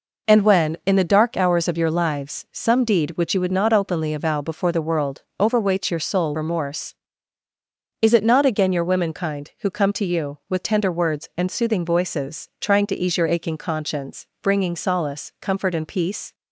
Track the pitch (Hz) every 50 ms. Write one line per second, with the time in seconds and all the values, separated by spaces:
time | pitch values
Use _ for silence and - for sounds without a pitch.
0 | _ _ _ _ _ - 214 214 196 214 202 175 160 156 160 - _ 190 190 190
1 | 185 160 202 202 226 - - 185 185 180 175 170 165 - 165 165 165 160 160 175
2 | 170 160 147 143 139 143 - - - _ _ - - 226 240 262 247 220 208 175
3 | 151 147 - - 170 - - 185 180 175 185 185 202 226 226 208 196 - 185 160
4 | 156 151 151 147 160 160 151 147 143 160 156 - - 175 165 170 151 160 165 156
5 | 147 139 139 - _ _ _ - 196 226 247 233 202 196 190 190 - - 180 160
6 | - - - 190 170 151 147 156 156 160 170 170 147 139 143 - - - _ _
7 | _ _ _ _ _ _ _ _ _ _ _ _ _ _ _ _ _ _ _ _
8 | - 220 233 208 190 226 240 269 285 269 208 - 190 185 185 175 170 170 185 185
9 | 175 165 156 - 180 160 151 143 143 - _ _ - 196 - - 202 196 202 -
10 | 202 175 175 170 151 143 156 _ _ _ 185 180 - - 214 214 202 190 170 170
11 | 175 160 151 151 - - _ - 180 180 - - 233 220 220 180 170 165 170 175
12 | 180 - - 147 139 143 151 - - _ _ _ - - 202 208 202 - - -
13 | - 180 - - 170 156 170 170 - 170 160 156 - - 160 156 151 - - 143
14 | 139 139 - - - _ _ _ - 196 202 202 190 175 175 - - 196 180 180
15 | 160 143 139 143 - - _ _ - - 190 196 - 185 175 160 160 - - 190
16 | 170 180 208 - - - _ _ _ _